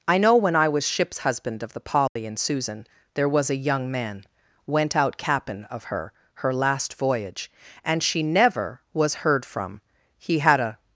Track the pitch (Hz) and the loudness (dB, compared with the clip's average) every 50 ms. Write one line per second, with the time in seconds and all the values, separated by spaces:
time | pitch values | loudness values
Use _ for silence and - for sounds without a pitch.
0 | _ - 175 190 208 220 233 240 208 180 165 156 156 156 147 147 143 - - - | _ 2 2 4 6 6 6 6 4 4 4 4 4 4 2 0 -2 -2 0 -2
1 | 180 - - - - 139 123 - - 123 113 107 117 110 - 123 _ - - 147 | -2 -2 -4 -2 -2 -2 -2 -2 -6 -8 -6 -6 -8 -10 -10 -14 _ 0 2 2
2 | 139 131 _ 117 110 110 107 110 - - 147 135 123 - 107 110 110 _ _ _ | 2 2 _ -6 -8 -8 -6 -6 -4 -2 -2 -4 -4 -6 -8 -10 -12 _ _ _
3 | _ _ _ - 143 143 143 147 139 143 143 135 135 143 139 135 127 127 131 127 | _ _ _ -2 0 2 2 0 0 0 -4 -2 0 -2 -2 -2 -2 -4 -4 -4
4 | 120 107 101 98 95 _ _ _ _ _ _ _ _ - 143 151 151 151 - 156 | -4 -6 -8 -12 -16 _ _ _ _ _ _ _ _ 0 0 0 0 2 2 2
5 | 143 127 - - - - 147 131 - - 104 98 107 - 127 113 - - 107 90 | 2 2 0 -4 -2 0 0 0 -2 -6 -10 -10 -10 -12 -12 -12 -8 -6 -6 -6
6 | 80 - _ _ _ _ _ - - 131 131 127 135 135 139 135 - - - - | -6 -8 _ _ _ _ _ -4 -4 -2 0 0 0 0 0 -2 -4 -8 -6 -4
7 | 135 135 131 117 104 92 87 - - - _ _ - - - - _ - 160 165 | -2 -2 -2 -2 -4 -8 -10 -12 -14 -14 _ _ -20 -20 -20 -8 _ -2 -2 0
8 | - - - 170 156 156 160 185 233 247 - 117 101 87 123 - _ _ _ 160 | 0 -2 -2 -2 -2 0 4 4 4 4 2 0 -6 -6 -8 -12 _ _ _ 0
9 | 151 147 - - - 160 143 131 123 - - 113 98 92 95 107 _ _ _ _ | 0 0 0 0 2 2 2 2 0 -4 -8 -6 -6 -6 -10 -16 _ _ _ _
10 | _ _ _ _ - - 165 151 143 160 147 135 120 113 107 _ _ _ _ | _ _ _ _ -4 -2 0 4 6 4 4 4 2 -2 -6 _ _ _ _